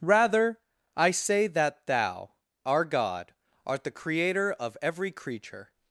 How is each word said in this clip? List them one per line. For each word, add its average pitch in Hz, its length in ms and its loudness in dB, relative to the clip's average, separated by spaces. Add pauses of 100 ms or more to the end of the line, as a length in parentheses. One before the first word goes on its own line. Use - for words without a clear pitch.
Rather, 220 560 4 (380)
I 175 160 4
say 208 380 0
that 151 380 0
thou, 95 480 -2 (320)
our 151 180 2
God, 107 480 -2 (320)
art 135 180 -4
the 139 80 -4
Creator 180 640 -2
of 117 280 -8
every 170 300 -4
creature. 104 600 -12 (200)